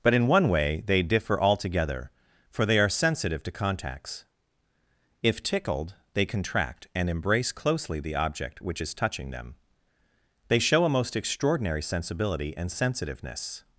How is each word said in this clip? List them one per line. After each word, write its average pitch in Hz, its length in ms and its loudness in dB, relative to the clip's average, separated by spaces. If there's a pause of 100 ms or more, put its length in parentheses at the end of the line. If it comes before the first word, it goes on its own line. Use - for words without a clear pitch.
But 120 100 6
in 120 140 6
one 165 220 6
way 78 360 2
they 98 160 4
differ 104 380 0
altogether, 87 720 0 (380)
for - 160 0
they 107 140 4
are 104 100 6
sensitive 101 540 -2
to - 80 -8
contacts. 92 760 -6 (960)
If 113 220 0
tickled, 87 520 -4 (180)
they 101 120 2
contract 92 680 -4
and 90 160 0
embrace 95 420 0
closely 147 480 -2
the 76 160 -6
object 76 460 -4
which 87 200 -6
is 80 140 -6
touching 71 360 -4
them. 60 260 -12 (920)
They 120 100 4
show 156 260 4
a 160 60 4
most 127 260 0
extraordinary 110 680 0
sensibility 85 760 -4
and 87 160 -4
sensitiveness. - 920 -6 (140)